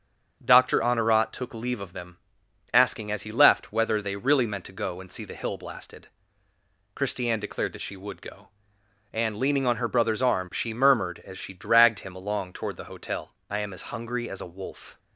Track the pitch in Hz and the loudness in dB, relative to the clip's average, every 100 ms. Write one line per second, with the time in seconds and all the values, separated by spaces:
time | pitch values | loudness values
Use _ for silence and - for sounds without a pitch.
0 | _ _ _ _ 123 127 127 147 117 120 | _ _ _ _ 6 6 6 0 2 2
1 | 113 110 110 - 123 117 123 117 95 92 | 4 4 2 -4 -6 -4 -4 -4 -6 -8
2 | 90 87 _ _ _ _ _ 120 127 - | -12 -16 _ _ _ _ _ 4 4 0
3 | 104 104 113 113 143 101 - 107 110 107 | -4 -4 -4 4 6 4 0 0 2 0
4 | 98 101 120 143 117 101 92 98 101 90 | -2 -4 2 2 2 -2 -8 -4 -4 -4
5 | 92 - 101 87 120 95 85 82 - 87 | -10 -10 -10 -6 -4 -4 -8 -10 -12 -16
6 | - _ _ _ _ _ _ _ _ - | -18 _ _ _ _ _ _ _ _ -4
7 | 135 - 120 110 101 - 101 90 - 98 | -4 0 -2 0 -2 -2 -2 -4 -10 -8
8 | 101 87 - 98 104 _ _ _ _ _ | -8 -8 -10 -14 -18 _ _ _ _ _
9 | _ 110 113 104 135 143 131 113 117 123 | _ -4 -2 0 0 2 2 0 0 2
10 | 113 110 127 98 92 - 117 113 139 123 | 2 2 2 2 -2 -6 -6 2 4 4
11 | 90 87 - 92 - 92 101 113 117 104 | 0 -6 -10 -10 -10 -10 4 6 6 4
12 | 95 92 95 104 90 - 107 90 92 92 | -8 -6 -2 -2 -2 -4 -4 -4 -10 -10
13 | - 95 82 _ _ 104 104 92 - 117 | -4 -6 -6 _ _ -4 -4 -6 -8 -6
14 | 113 120 117 95 90 90 92 78 - - | -4 -4 -4 -6 -8 -6 -8 -8 -18 -20
15 | _ | _